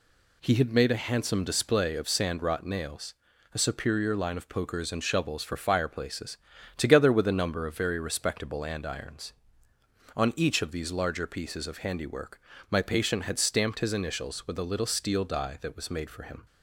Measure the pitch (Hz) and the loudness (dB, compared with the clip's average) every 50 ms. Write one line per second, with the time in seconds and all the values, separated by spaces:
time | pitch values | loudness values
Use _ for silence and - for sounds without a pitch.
0 | _ _ _ _ _ _ _ _ - - 117 113 135 117 110 120 123 120 120 107 | _ _ _ _ _ _ _ _ 2 2 4 4 4 4 6 4 4 4 4 0
1 | - - 120 117 110 - 113 95 90 - - - - - 117 107 92 80 78 76 | 0 0 0 0 0 0 0 0 0 0 0 -2 0 2 2 2 2 2 0 -2
2 | 80 - - - 107 90 85 85 85 85 82 - - 87 98 95 80 71 76 - | -2 -2 0 2 2 0 0 0 0 0 0 0 -2 -4 -4 -4 -4 -6 -8 -10
3 | - - - _ _ _ _ _ _ _ - - - 135 - - - 117 107 107 | -14 -14 -14 _ _ _ _ _ _ _ -2 0 0 0 0 0 0 2 2 2
4 | 104 107 107 101 90 87 87 90 - _ - 92 90 - - 85 82 - 87 82 | 2 0 0 0 0 -2 -4 -6 -8 _ -4 -4 -4 -2 -4 -4 -4 -4 -4 -4
5 | - - - 95 87 78 76 76 - - - - - - 98 90 80 78 - - | -2 0 0 0 0 0 -6 -8 -6 -8 -8 -4 2 2 2 2 2 -2 -4 -8
6 | 69 65 - - - - - _ _ - - - - - - - - 123 147 151 | -8 -8 -8 -10 -10 -12 -14 _ _ -20 -20 -20 -20 -18 -4 -2 8 10 10 10
7 | 139 135 120 110 95 101 98 95 90 85 78 82 82 78 78 - 92 90 85 85 | 10 8 6 6 4 4 2 2 2 0 0 -2 -4 -4 -2 -2 -2 0 0 -2
8 | 80 80 - - - 87 - - 80 73 76 73 76 78 80 76 73 76 67 - | -4 -4 -6 -2 -2 -2 -2 -2 -8 -8 -6 -6 -4 -6 -6 -6 -6 -8 -8 -8
9 | - - 76 - - - - _ _ - _ _ _ _ _ _ _ _ _ _ | -10 -14 -14 -14 -14 -14 -14 _ _ -20 _ _ _ _ _ _ _ _ _ _
10 | _ - - - 113 120 - - 165 156 - - - 78 82 87 82 82 90 90 | _ -10 0 2 2 2 4 2 2 2 2 0 -2 -2 -4 -6 -4 -4 -2 0
11 | 90 90 85 87 85 - - 92 82 - - 82 73 82 78 - - 98 92 82 | 0 0 0 -2 -6 -6 -6 -8 -8 -6 -8 -8 -8 -8 -8 -6 -4 -4 -4 -4
12 | 78 71 - 65 - - - _ _ - - - - _ 101 98 92 - - 113 | -6 -6 -6 -8 -10 -10 -14 _ _ -20 -20 -20 -6 _ 0 0 2 2 0 0
13 | 107 - - 98 92 - 95 - - - - 110 107 110 107 - 123 107 107 104 | 2 2 0 -2 -2 -4 -2 0 0 2 2 2 2 2 0 -2 -2 -2 0 -2
14 | 92 80 - - - 69 - - - - 90 92 90 87 98 101 113 - - - | -2 -2 -4 -6 -6 -6 -8 -8 -8 -6 -6 -4 -2 -2 -2 -2 0 -2 -2 -2
15 | - 104 98 98 98 87 90 73 69 67 69 - - 76 - - - - 90 80 | 0 0 0 0 0 0 -2 -2 -2 -4 -6 -8 -8 -8 -8 -8 -8 -4 -4 -4
16 | 76 - - - - - - - - _ _ _ | -4 -6 -10 -14 -14 -14 -14 -16 -16 _ _ _